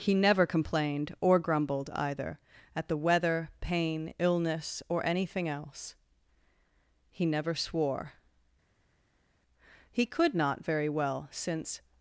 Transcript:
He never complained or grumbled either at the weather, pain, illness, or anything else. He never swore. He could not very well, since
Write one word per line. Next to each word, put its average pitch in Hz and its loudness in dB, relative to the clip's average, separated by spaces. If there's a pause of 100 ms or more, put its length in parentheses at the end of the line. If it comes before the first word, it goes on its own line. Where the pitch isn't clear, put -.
He 196 2
never 190 4
complained 147 0
or 185 6
grumbled 147 0
either 143 -4 (360)
at 160 -4
the 160 0
weather, 165 2 (100)
pain, 160 -2
illness, 165 0
or 175 0
anything 175 -2
else. 147 -8 (1160)
He 175 -2
never 156 0
swore. 147 -2 (1800)
He 240 0
could 330 2
not 151 0
very 151 0
well, 143 -2
since - -6 (200)